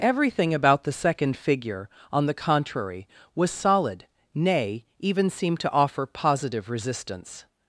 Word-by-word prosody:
Everything 240 - +3
about 140 -2 +5
the 145 - -2
second 145 -3 0
figure, 115 -9 -2 0.2
on 145 +1 +2
the 150 - 0
contrary, 115 - -2 0.3
was 175 +1 +2
solid, 195 -2 +1 0.3
nay, 150 - 0 0.2
even 195 0 +1
seemed 170 -2 -2
to - - -2
offer 140 -1 +2
positive 135 - -1
resistance. 115 -6 -7
145 Hz, 135 wpm, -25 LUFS, 120-175 Hz, 0.3 s, about